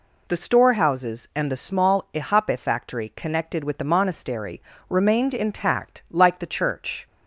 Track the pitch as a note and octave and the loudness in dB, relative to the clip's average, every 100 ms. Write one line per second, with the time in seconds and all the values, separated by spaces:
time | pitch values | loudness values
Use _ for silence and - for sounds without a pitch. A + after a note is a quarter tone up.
0 | _ _ _ E3+ - A#3+ B3+ G#3+ D#3+ C3 | _ _ _ -4 4 6 6 4 2 0
1 | B2+ A2+ - D3+ D3 C3+ - F#3+ F#3 G3 | -4 -6 -6 -4 -2 -2 -2 2 2 2
2 | - D#3 C#3 G#3+ - B2+ - A#2 - B2 | -2 -8 0 0 0 -4 -2 -4 -4 -8
3 | A2 - D#3 D#3+ E3 E3 C#3+ C#3+ C#3+ F3 | -8 -8 -4 -4 -4 -6 -4 -4 0 0
4 | G3 - - A#2 G2+ - - - _ F3+ | 0 -2 -2 -4 -6 -10 -16 -20 _ 2
5 | G3+ A3+ C4+ C4+ G#3+ - G3 A#2 - - | 4 2 0 -2 -4 -2 -2 -2 -6 -20
6 | _ E3 F3+ - E3+ - D#3+ F#2 - - | _ 4 4 2 -8 -2 -2 -2 -8 -10
7 | - _ | -14 _